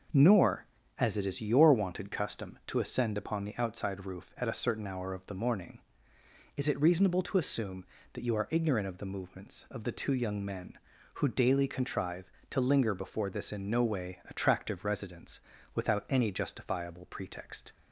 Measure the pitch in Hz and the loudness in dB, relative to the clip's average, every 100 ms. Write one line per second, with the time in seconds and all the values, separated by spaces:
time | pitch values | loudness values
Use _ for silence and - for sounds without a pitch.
0 | - 139 151 208 113 - - _ _ - | 2 8 8 8 6 2 -8 _ _ -2
1 | 117 98 98 92 104 120 156 120 98 - | 0 0 -2 -2 2 6 8 6 2 -4
2 | 98 - 104 - 92 92 - 123 - - | -8 -4 -4 -4 -10 -12 -4 -2 0 0
3 | 117 104 - 104 101 110 120 - 104 98 | 0 -2 -4 -4 -4 -4 -4 -2 -4 -4
4 | 95 90 - - 113 - 123 110 104 92 | -6 -8 -10 -6 -4 0 -2 -2 -4 -4
5 | 92 95 - 95 120 107 87 - _ _ | -4 -6 -8 -4 -2 -2 -6 -16 _ _
6 | _ _ - - - - 139 139 151 170 | _ _ -20 -20 -12 -4 -2 4 4 4
7 | 196 175 170 190 - - 98 95 - - | 2 2 0 0 0 -2 -4 -6 -12 -20
8 | - - 120 107 104 165 160 120 98 92 | -14 -6 0 0 0 0 2 0 0 -4
9 | 98 98 92 98 101 - - 123 110 - | -6 -6 -8 -12 -10 -10 -8 -6 -6 -4
10 | - 131 117 104 98 95 90 - _ _ | -2 0 0 -2 -4 -6 -10 -16 _ _
11 | - - 143 - 123 135 139 - 127 - | -20 -2 -2 4 4 4 2 0 -2 -2
12 | 90 90 92 - _ 139 127 143 113 95 | -4 -6 -10 -20 _ -2 4 4 4 0
13 | 98 - 98 104 - 101 98 117 120 98 | -4 -4 -2 -2 -4 -4 -2 0 0 -2
14 | 90 90 - - - 117 - 92 104 104 | -6 -10 -12 0 2 2 0 -4 -2 -2
15 | 92 85 - - - - - - 113 104 | -4 -10 -12 -12 -14 -20 -6 -2 0 0
16 | - 131 113 95 98 - - 90 87 85 | 2 2 2 0 -4 -6 -6 -4 -4 -10
17 | 87 - 95 - - - - _ _ | -14 -10 -8 -10 -10 -12 -12 _ _